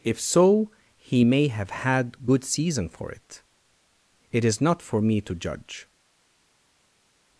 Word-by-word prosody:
If 115 0 -3
so, 195 - +4 0.3
he 125 -2 +1
may 135 +5 +4
have 105 -7 -7
had 130 -1 -3
good 130 +1 +2
season 145 - -2
for - - -13
it - - -19 0.9
it 115 - +1
is 110 -1 +1
not 170 +4 +2
for 110 -3 -3
me 110 -1 +1
to 100 -3 -10
judge. 85 - -10
125 Hz, 140 wpm, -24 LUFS, 110-145 Hz, 0.9 s, so